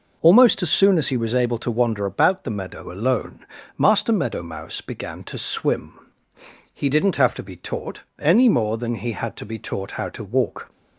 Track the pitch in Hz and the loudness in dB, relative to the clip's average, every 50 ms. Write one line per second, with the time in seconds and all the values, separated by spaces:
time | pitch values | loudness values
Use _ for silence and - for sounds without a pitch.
0 | _ _ _ _ - 165 196 233 254 233 - - 185 - - - 190 202 190 170 | _ _ _ _ 4 6 8 8 6 6 4 0 -2 -2 2 4 4 4 4 2
1 | 139 - 135 120 113 110 117 123 123 117 120 110 - 123 110 117 120 117 107 101 | 2 0 -2 -2 0 0 2 2 2 0 -2 -2 -2 -2 0 2 0 0 0 -2
2 | 101 98 - - 147 175 190 - _ 135 104 101 95 90 - 80 87 90 90 98 | -2 -4 0 2 2 2 2 0 _ -6 -4 -4 -4 -6 -8 -10 -10 -10 -8 -2
3 | 110 131 127 95 - - - - - _ - - - - _ - 135 170 214 - | 0 0 0 0 -2 -6 -14 -18 -20 _ -20 -20 -20 -20 _ 0 2 2 2 2
4 | - - 220 190 143 117 98 90 87 82 80 80 76 - - - - - 120 - | 0 0 0 0 0 -2 -2 -6 -6 -6 -8 -10 -8 -10 -12 -10 -8 -10 -8 -8
5 | 98 90 82 90 98 - - 117 - - - - - 147 120 - 76 - - - | -8 -8 -8 -10 -10 -10 -10 -8 -8 -6 -8 -2 0 0 0 0 -4 -14 -20 -20
6 | - _ _ _ _ _ _ - - - - - _ _ _ - 147 135 131 151 | -20 _ _ _ _ _ _ -20 -20 -20 -20 -20 _ _ _ -4 -2 0 2 2
7 | 170 202 165 - 135 120 - - 98 101 92 - - - 117 101 76 156 - - | 2 2 2 4 2 2 2 -4 -10 -10 -12 -12 -6 -6 -6 -4 -4 -8 -10 -10
8 | - _ _ - 107 143 185 233 262 240 165 123 107 107 110 113 120 117 120 98 | -18 _ _ -2 2 4 4 6 6 6 4 4 2 0 -2 -2 -2 -4 -4 -2
9 | 104 120 107 - - 113 - - - 101 113 113 - - - 101 95 - - - | -4 -4 -4 -2 -6 -6 -6 -8 -8 -8 -8 -8 -6 -6 -4 -4 -4 -6 -6 -6
10 | 104 90 - - 107 95 107 131 120 - _ - - _ _ _ _ _ _ | -6 -6 -6 -8 -10 -2 0 0 0 0 _ -14 -16 _ _ _ _ _ _